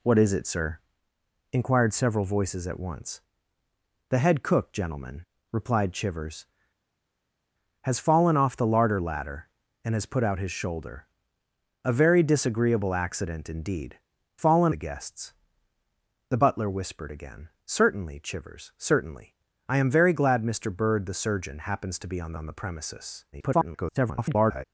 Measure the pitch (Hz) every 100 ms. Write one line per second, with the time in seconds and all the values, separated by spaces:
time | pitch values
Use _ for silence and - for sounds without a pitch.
0 | 120 110 107 95 - 87 78 78 _ _
1 | _ _ _ _ _ 127 117 127 117 -
2 | 123 107 95 101 95 92 87 - 90 73
3 | - - _ _ _ _ _ _ _ _
4 | _ 127 160 160 - 113 - - 85 73
5 | 64 71 - _ _ 113 - 117 101 -
6 | 104 82 78 - - _ _ _ _ _
7 | _ _ _ _ _ _ _ _ - 123
8 | - 160 175 151 135 - 113 110 117 101
9 | 85 73 71 71 - _ _ _ 120 110
10 | - 131 110 95 95 - 92 82 64 60
11 | _ _ _ _ _ _ _ _ 131 120
12 | 156 175 151 147 131 110 120 113 98 90
13 | 87 - 87 80 76 80 80 90 64 -
14 | _ _ _ _ 160 165 170 80 80 69
15 | - - - _ _ _ _ _ _ _
16 | _ _ _ 123 135 - 104 95 90 -
17 | 76 76 73 53 80 _ - - 220 104
18 | 85 71 - 87 80 80 - _ - 147
19 | 80 65 - _ _ _ - 135 135 151
20 | 180 147 139 123 113 110 110 90 110 110
21 | 95 92 110 101 90 73 104 98 95 90
22 | 90 90 82 80 78 - 98 80 - -
23 | - - _ 71 139 135 - - 85 -
24 | 117 69 117 107 110 - -